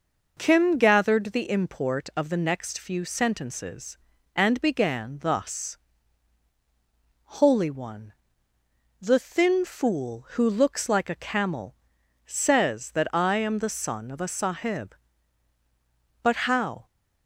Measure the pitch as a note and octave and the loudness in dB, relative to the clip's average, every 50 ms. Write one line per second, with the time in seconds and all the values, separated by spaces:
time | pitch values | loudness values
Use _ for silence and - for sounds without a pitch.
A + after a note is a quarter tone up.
0 | _ _ _ _ _ _ _ - - - D#4+ E4 E4+ F4+ E4+ B3 A#3 G#3+ G#3 G#3 | _ _ _ _ _ _ _ -4 4 6 6 6 6 4 4 4 4 6 6 6
1 | G3+ - A3 A3 G3+ G#3 - B3 - - G#3 G3 F#3 - - - C#3+ B2+ C3 C#3 | 4 4 2 2 0 -2 -4 -4 -4 -2 -2 -2 -2 -2 -4 -4 -2 -2 -2 -2
2 | - - _ D#3 D3+ D3+ F3 F3 E3+ D#3+ E3+ - - - - - - - F#3 F3+ | -6 -6 _ -4 -4 -2 -2 -2 0 0 -2 -2 -6 -12 -12 -12 -8 -8 -6 -6
3 | F3 - - - A#3+ A#3 G#3+ - C#3+ A#2+ - - G2+ F2+ G2 - - - - _ | -6 -8 -2 0 0 0 0 -4 -6 -10 -10 -10 -10 -10 -10 -12 -16 -18 -18 _
4 | _ _ _ _ _ _ _ - F#3+ G#3+ B3 B3 - D#4 C4+ - A3 E3 C3 A#2+ | _ _ _ _ _ _ _ 2 2 2 2 2 0 0 2 2 0 2 0 -4
5 | A2 A#2 C#3+ C#3 - E3 D3 G2+ - - - - - - - _ _ _ _ _ | -6 -8 -12 -4 0 0 0 0 -2 -8 -10 -10 -10 -10 -12 _ _ _ _ _
6 | _ _ _ _ _ _ _ _ _ _ _ _ _ _ _ _ _ _ _ _ | _ _ _ _ _ _ _ _ _ _ _ _ _ _ _ _ _ _ _ _
7 | _ _ _ _ _ _ - - D4 D4 C4 A3 F3 D3+ C#3 C3 B2+ A2+ G#2+ G#2 | _ _ _ _ _ _ 2 4 6 6 6 4 2 -2 -4 -6 -10 -10 -10 -12
8 | A2 G#2+ - _ _ _ _ _ _ _ _ _ _ _ _ _ _ _ _ _ | -16 -18 -20 _ _ _ _ _ _ _ _ _ _ _ _ _ _ _ _ _
9 | F#3+ G3 B3+ B3+ - - - - F4 F4+ F#4 F#4 F4+ - - - - A#3+ F#3+ D3 | 2 2 2 2 2 -2 2 4 4 4 4 2 0 -4 -4 0 0 0 0 0
10 | C3 A#2+ A#2 A#2 - - - - A#3+ A#3 G3+ G#3 C4+ C#4+ _ - - - G#3+ G3 | -4 -6 -8 -12 -14 -8 0 2 2 2 4 4 2 2 _ -4 -2 0 0 0
11 | - - E3 _ - - - G#3 G3+ F#3 D#3+ B2 G2 - _ _ _ _ _ _ | 0 -2 -8 _ -10 -4 -2 -2 -2 0 -2 -6 -8 -12 _ _ _ _ _ _
12 | _ _ _ _ _ - - - - - C#4+ B3+ F#3+ C3+ A2 A2 - - _ D#3+ | _ _ _ _ _ -10 -8 -2 2 4 4 4 4 2 -2 -6 -10 -6 _ -2
13 | D#3 - - E3+ F3+ F#3 G3 G#3+ A3 G#3+ A3 G#3 A3 G#3+ - - - - A#2+ G#2+ | -2 0 0 0 2 2 0 0 0 -2 -2 -2 -2 -4 -4 -6 -4 -4 -6 -6
14 | A2 B2 C3+ D3 F3+ F#3 - - G#3 F#3+ F3 - - A#3 G#3 D3 G#2 - - _ | -8 -10 -8 -6 -6 -6 -4 -4 -4 -4 -4 -4 -6 -4 -4 -4 -6 -10 -14 _
15 | _ _ _ _ _ _ _ _ _ _ _ _ _ _ _ _ _ _ _ _ | _ _ _ _ _ _ _ _ _ _ _ _ _ _ _ _ _ _ _ _
16 | _ _ _ _ - A#3+ A#3 - - B3 B3+ B3+ A3 D#3 A2 A2+ - _ _ _ | _ _ _ _ 0 0 0 0 -2 0 0 0 0 -4 -6 -10 -16 _ _ _
17 | _ _ _ _ _ | _ _ _ _ _